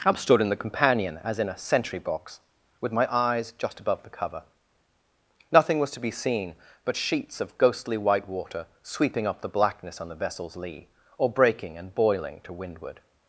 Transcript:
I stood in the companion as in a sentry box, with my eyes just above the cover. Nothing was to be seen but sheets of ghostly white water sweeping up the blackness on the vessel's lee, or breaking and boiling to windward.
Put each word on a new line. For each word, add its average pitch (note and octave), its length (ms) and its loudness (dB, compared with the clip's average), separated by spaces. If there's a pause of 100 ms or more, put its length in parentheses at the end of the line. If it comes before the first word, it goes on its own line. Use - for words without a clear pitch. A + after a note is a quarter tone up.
I - 100 4
stood - 280 6
in G#2+ 80 2
the G2+ 60 2
companion G#2+ 680 0
as G#2+ 140 -4
in G#2 100 -2
a F#2 100 -8
sentry A#2 420 -2
box, - 400 -6 (400)
with B2 120 -4
my A2+ 200 0
eyes A#2+ 480 0
just - 200 -6
above G#2 220 -2
the - 80 -20
cover. E2 320 -8 (1080)
Nothing D#3+ 280 6
was C#3 120 0
to - 80 -12
be A#2+ 100 -2
seen G#2 460 -2 (300)
but B2 120 -2
sheets - 460 -4
of - 160 -6
ghostly A#2+ 400 4
white G2+ 280 4
water F2 400 -8 (160)
sweeping - 460 -2
up F#2 140 -4
the - 80 -6
blackness G2+ 500 0
on E2+ 80 -8
the E2 80 -12
vessel's E2+ 400 -6
lee, E2+ 320 -10 (300)
or B2+ 120 2
breaking A2 460 4
and F#2 180 -12
boiling F#2 500 2
to F2+ 100 -12
windward. F2 480 -12 (260)